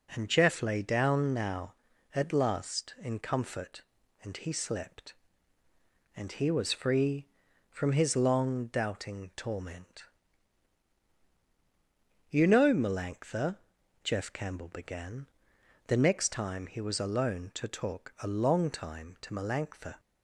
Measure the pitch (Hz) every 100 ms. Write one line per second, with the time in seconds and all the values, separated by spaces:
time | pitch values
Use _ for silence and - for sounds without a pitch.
0 | _ - 107 - 165 - 113 107 101 117
1 | 135 143 143 127 104 92 95 _ _ _
2 | _ 139 151 147 123 92 - - - -
3 | 147 110 - 131 117 - 90 - _ _
4 | _ _ 104 - 160 156 - 107 80 -
5 | - - _ _ _ _ _ _ _ _
6 | _ - 101 - 143 160 98 - 131 131
7 | 139 139 - _ _ _ _ - 143 139
8 | 156 131 127 131 131 127 117 120 107 101
9 | - 101 95 - 120 104 90 85 90 -
10 | - _ _ _ _ _ _ _ _ _
11 | _ _ _ _ _ _ _ _ _ _
12 | _ _ _ 147 170 226 285 202 110 95
13 | 90 - - 110 147 202 _ _ _ _
14 | - 104 - - 98 90 85 - - 90
15 | 87 123 139 _ _ _ _ _ - 120
16 | 151 190 - - 101 92 95 117 107 101
17 | 101 107 131 90 90 - 117 - 110 92
18 | - - 101 104 123 175 165 - 82 80
19 | 82 90 - 104 101 131 151 - - -
20 | _ _